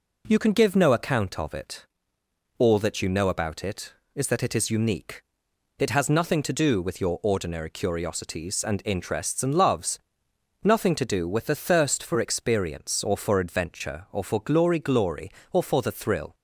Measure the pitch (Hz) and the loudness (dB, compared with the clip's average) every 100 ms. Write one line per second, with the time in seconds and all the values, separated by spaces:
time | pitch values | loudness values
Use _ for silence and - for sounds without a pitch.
0 | _ _ - 220 220 208 220 190 165 113 | _ _ 2 4 4 4 4 6 6 4
1 | - 127 98 - 78 73 - - _ _ | 2 0 0 -4 -6 -8 -10 -16 _ _
2 | _ _ _ _ _ _ 120 104 104 - | _ _ _ _ _ _ 4 6 2 -2
3 | 95 95 95 87 80 80 92 - - _ | 0 2 2 0 -4 -4 -8 -8 -14 _
4 | _ - 135 123 120 113 - 110 113 85 | _ -6 -2 -2 0 -2 0 0 0 -2
5 | - - _ _ _ _ _ _ 139 139 | -6 -18 _ _ _ _ _ _ 0 0
6 | 135 151 170 165 - 131 156 104 87 - | 2 0 2 -2 -2 0 2 2 -2 -2
7 | 92 87 107 95 85 82 80 - 95 85 | -2 0 0 0 -2 -6 -8 -4 -4 -2
8 | 85 - - 85 85 - 113 101 - 92 | -4 -6 -8 -10 -6 -4 -2 -2 -2 -4
9 | - 78 - - 131 156 175 85 - - | -2 -6 -4 -4 -2 2 2 2 -4 -8
10 | _ _ _ _ _ _ 190 220 190 151 | _ _ _ _ _ _ 2 2 2 0
11 | 127 95 85 110 - 147 - 175 143 - | 0 -2 0 -2 -2 -4 2 2 2 -2
12 | - 123 101 - - 110 87 69 - - | -2 -2 -2 -4 0 0 0 -6 -6 -4
13 | 110 101 - 98 87 - 85 - - 76 | -2 -2 2 0 2 -2 -2 -6 -10 -10
14 | - 101 95 110 - 156 170 165 139 123 | -8 -8 -2 -4 2 2 4 2 2 2
15 | 95 76 87 - - 185 - 143 117 - | 2 -4 -12 -18 -2 -2 2 0 0 -4
16 | - 87 76 _ | -2 -2 -4 _